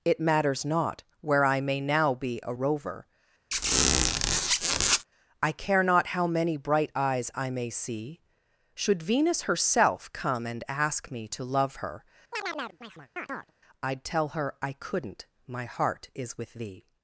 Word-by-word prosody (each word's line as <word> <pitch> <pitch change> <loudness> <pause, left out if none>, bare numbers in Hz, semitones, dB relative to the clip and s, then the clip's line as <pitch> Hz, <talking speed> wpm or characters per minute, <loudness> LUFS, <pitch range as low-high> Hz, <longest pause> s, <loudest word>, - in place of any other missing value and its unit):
It 170 -1 +2
matters 155 -4 +2
not 160 +1 -1 0.2
where 145 -3 +4
I 135 0 +3
may 135 0 -1
now 145 0 +2
be 125 -2 -5
a 120 - -5
rover, 140 +4 -3 2.4
I 150 - +3
care 190 +3 +2
not 180 -1 +4
how 180 -1 0
many 165 -1 0
bright 150 +1 +1
eyes 130 -4 0
I 135 -1 -3
may 125 -2 -5
see; 115 +7 -7 0.5
Should 200 -6 0
Venus 295 - +2
herself - - +3
come 130 -7 -3
and 115 0 -7
ask 150 +2 -1
me 115 -4 -9
to 120 - -7
love 135 +2 -1
her, - - -9 1.8
I'd 130 0 -4
tell 155 -3 -1
her 145 -2 -4
I 135 0 -3
couldn't 140 - -8 0.2
my 125 -1 -7
heart - - -3
is 125 -3 -9
with 115 -1 -10
thee. 110 -5 -12
140 Hz, 140 wpm, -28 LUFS, 125-155 Hz, 2.4 s, where